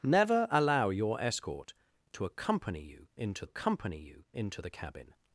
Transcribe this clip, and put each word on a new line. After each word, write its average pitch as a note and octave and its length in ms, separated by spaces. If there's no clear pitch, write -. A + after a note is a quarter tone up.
Never G#3+ 460
allow D3 400
your G#2+ 320
escort D2 520
to - 120
accompany F#2+ 560
you D2 340
into G2+ 300
accompany F#2 560
you D2 340
into G#2+ 300
the - 100
cabin. - 440